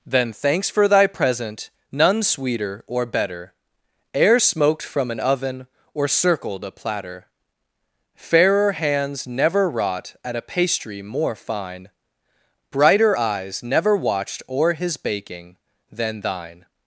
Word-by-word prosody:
Then 125 -3 +1
thanks 145 - 0
for 205 -1 +4
thy 200 -1 +7
present! 120 - -3 0.2
none 180 +10 +3
sweeter 115 - -1
or 125 +1 -2
better 90 -6 -4 0.6
E'er 230 +4 +6
smoked 155 -9 +3
from 130 -4 -3
an 115 - -6
oven 130 0 -2 0.3
or 145 -1 -1
circled 145 - +1
a - - -8
platter! 90 -4 -8 0.9
Fairer 195 +5 +4
hands 140 -5 -2
never 165 +10 +1
wrought 90 - -4
at 125 -1 -6
a 120 - -3
pastry 170 - -2
more 115 +5 -3
fine, 95 -3 -8 0.8
Brighter 195 +9 +5
eyes 100 -3 -3
never 165 +12 +2
watched 100 - -3
o'er 155 +6 +1
his 175 -2 -4
baking, 90 -3 -7 0.3
than 110 -1 -4
thine! 85 -2 -7
130 Hz, 130 wpm, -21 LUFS, 105-165 Hz, 0.9 s, thy